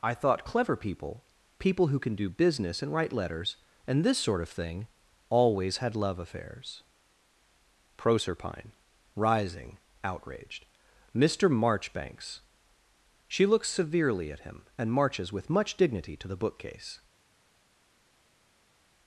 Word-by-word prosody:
I - - +1
thought - - +2
clever 245 +1 +1
people - - -9 0.3
people 190 -2 +3
who 140 -1 +1
can 120 -5 -3
do 100 -1 -3
business 125 - +1
and 140 - -4
write 160 -2 0
letters, 85 -8 -3 0.3
and 140 +4 +2
this 260 0 +5
sort 100 -6 +1
of 85 - -7
thing 90 +6 -8 0.4
always 105 -6 +4
had 120 -3 -3
love 100 -4 -2
affairs. 85 - -12 1.1
PROSERPINE 115 -3 -1 0.4
(rising, 105 -3 0 0.2
outraged). - - -9 0.5
Mister 155 - +5
Marchbanks! 115 -4 -1 0.9
(She 190 - +4
looks 225 +2 +4
severely 155 - +1
at 70 - -15
him, - - -17
and 115 - -2
marches 125 -8 +1
with 100 - -7
much 205 +3 +2
dignity 105 - +1
to 95 - -13
the 95 - -7
bookcase.) - - -7
115 Hz, 125 wpm, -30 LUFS, 95-160 Hz, 1.1 s, this